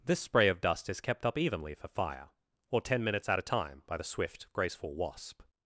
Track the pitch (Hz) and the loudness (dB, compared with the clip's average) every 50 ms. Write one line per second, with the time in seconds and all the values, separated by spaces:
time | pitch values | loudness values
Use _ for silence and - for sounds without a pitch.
0 | - - - - - - - 123 104 98 90 85 - 90 82 - - - 95 - | 2 0 0 0 -2 2 6 6 6 6 6 4 2 2 2 0 -2 -6 -6 -4
1 | - - 120 - - 120 - 151 165 156 107 82 76 76 73 - - 82 _ - | -2 -4 -2 0 -2 -2 0 0 0 0 0 -2 -4 -8 -8 -10 -12 -8 _ -2
2 | 95 78 69 65 73 - _ _ _ _ _ _ _ _ - 113 - - 127 120 | -2 -2 -2 -8 -12 -18 _ _ _ _ _ _ _ _ 0 0 2 2 0 2
3 | 113 110 104 101 - - 98 92 - - 131 113 82 73 69 69 - - 85 80 | 2 2 0 0 0 0 0 0 2 0 0 0 0 -2 -8 -16 -8 -6 -4 -4
4 | 82 - - - 90 78 - - - _ _ - 92 87 - - - 78 71 80 | -4 -6 -2 -2 -2 -2 -4 -14 -20 _ _ -2 -2 -2 -2 -6 -10 -8 -4 -4
5 | 87 78 - - - - - - - _ _ _ _ | -4 -4 -4 -10 -16 -16 -16 -18 -20 _ _ _ _